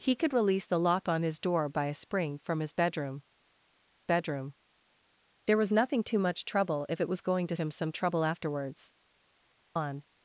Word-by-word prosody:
"He 260 -2 +3
could 315 +1 0
release 195 -6 +3
the 175 - +1
lock 175 +2 +3
on 165 -1 +2
his 160 -2 0
door 165 -4 +1
by 145 0 -1
a 145 - -2
spring 150 -2 -2
from 155 +2 -3
his 155 -1 -3
bedroom 150 -5 -1 0.8
bedroom. 150 -5 -1 0.9
There 215 0 +5
was 215 -1 +3
nothing 235 +3 +4
too 220 0 +1
much 180 -3 +1
trouble 160 -8 0
if 165 - -2
it - - +1
was 185 0 -2
going 185 -1 +1
to 170 -1 -3
him 155 -3 -2
some 160 +1 -2
trouble 170 0 0
afterwards." 150 -4 -3 0.8
"On." 145 -3 -4
170 Hz, 180 wpm, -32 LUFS, 150-185 Hz, 0.9 s, There